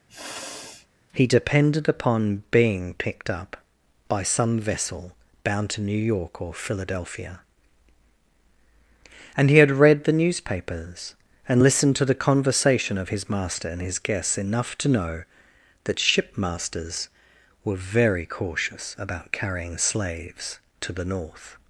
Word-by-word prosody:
He 130 - +4
depended 150 +6 +3
upon 110 -8 0
being 95 -7 +3
picked - - -6
up - - -7 0.5
by - - -2
some 115 -2 +2
vessel 90 -4 -5 0.3
bound 100 0 -2
to 110 - -4
New 105 +1 -2
York 105 -6 -3
or 85 -2 -9
Philadelphia; 95 -5 -7 2.0
and 140 0 +5
he 145 - +6
had 145 -2 +10
read 150 +1 +7
the 155 - +3
newspapers 90 - -3 0.3
and 125 -1 +5
listened 140 +1 +6
to 140 +1 +2
the 135 -1 +1
conversation 135 -6 +3
of 95 -2 -6
his 100 -1 -5
master 95 -5 -4
and 85 +2 -8
his 90 0 -4
guests - - -1
enough 110 +5 -3
to - - -1
know 85 - 0 0.6
that - - -3
shipmasters 85 -2 0 0.6
were 105 -2 -2
very 95 -2 +1
cautious - - -5
about - - -9
carrying 85 -4 -5
slaves 90 -4 -2 0.2
to - - -6
the 90 0 -7
North. 90 -3 -9
105 Hz, 125 wpm, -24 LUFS, 90-130 Hz, 2.0 s, had